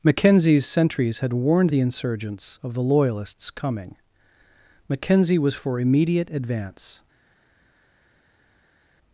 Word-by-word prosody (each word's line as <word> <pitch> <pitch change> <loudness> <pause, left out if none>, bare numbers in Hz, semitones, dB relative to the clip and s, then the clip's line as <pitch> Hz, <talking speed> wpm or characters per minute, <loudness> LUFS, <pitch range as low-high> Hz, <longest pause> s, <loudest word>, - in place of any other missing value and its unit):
MacKenzie's 160 -3 +5
sentries 135 -9 0
had 130 -2 -3
warned 155 +9 +2
the 145 -4 +1
insurgents 115 -5 -5
of 125 - -8
the 125 +1 -4
loyalists' 125 -7 -1
coming. 115 -10 -8 0.9
MacKenzie 180 +5 +2
was 140 -3 0
for 130 -3 -5
immediate 165 +8 +1
advance. 120 -9 -8
135 Hz, 100 wpm, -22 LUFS, 120-165 Hz, 0.9 s, MacKenzie's